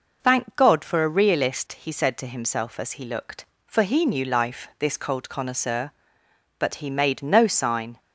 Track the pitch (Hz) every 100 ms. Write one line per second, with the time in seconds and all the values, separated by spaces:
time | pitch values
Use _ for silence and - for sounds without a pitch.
0 | _ _ 254 254 - - 262 156 - 165
1 | 156 165 208 160 131 131 - - - -
2 | 139 123 127 123 113 123 117 - 120 -
3 | 123 113 - - - _ _ - 190 285
4 | 330 143 131 123 120 - - _ 147 -
5 | - 131 - - 127 123 127 120 147 _
6 | _ _ _ _ _ _ - - 147 139
7 | 143 131 143 202 220 - 127 117 113 120
8 | _